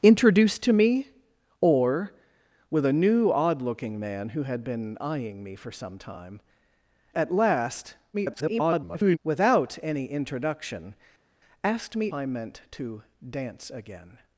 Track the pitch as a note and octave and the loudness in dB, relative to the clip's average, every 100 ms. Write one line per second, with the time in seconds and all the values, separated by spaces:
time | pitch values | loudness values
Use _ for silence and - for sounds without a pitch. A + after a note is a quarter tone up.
0 | G#3 A3 A#3+ F#3+ A3 - - G#3+ A3+ B3+ | 10 10 8 8 4 2 2 6 4 2
1 | C4+ _ _ _ _ _ F3 C3+ B2 C#3+ | -4 _ _ _ _ _ 4 6 4 0
2 | G3 - _ _ _ _ _ D#3 C#3 D3 | -4 -12 _ _ _ _ _ 0 2 4
3 | F#3+ A#3 G#3+ - E3 D3+ B2 A#2 A#2+ G#2+ | 4 4 2 2 0 0 -4 -6 -8 -6
4 | G#2 G2 G#2+ D3+ C3+ B2 A#2+ A#2 A2 A2 | -6 -6 -6 -6 -6 -6 -6 -6 -8 -8
5 | D3 D3+ A2+ G2 G2 F#2+ A#2+ - F#2+ F#2+ | -8 -6 -8 -10 -14 -14 -14 -12 -12 -12
6 | - F#2+ F2+ G#2 _ _ _ _ _ _ | -14 -16 -16 -20 _ _ _ _ _ _
7 | _ E3 D#3 F3+ A3 C#3+ A#2+ - - - | _ -4 -2 2 2 2 -2 -8 -14 -20
8 | _ G3+ F#3+ - - A3+ - F3 E3+ E3+ | _ -6 -6 -4 -4 0 0 0 -4 0
9 | G3+ E3+ D#3+ D3+ G#3+ A#3 C3 - D#3 D3+ | 2 2 0 2 4 4 0 -6 -6 -4
10 | C3 C#3+ C3 C3 D3+ D3+ - G2 E2 - | -4 -4 -4 -4 -4 -6 -10 -12 -12 -20
11 | _ _ _ _ _ _ G3 A3+ - A3 | _ _ _ _ _ _ -4 -2 -4 -4
12 | G#3+ D3+ C3+ B2 A2+ - _ - B2 A2 | -4 -4 -4 -6 -8 -12 _ -10 -10 -10
13 | - _ B2+ C#3 B2+ - - B2+ G#2+ F2+ | -16 _ -12 -8 -8 -10 -14 -14 -14 -16
14 | F2 A#2+ _ | -18 -20 _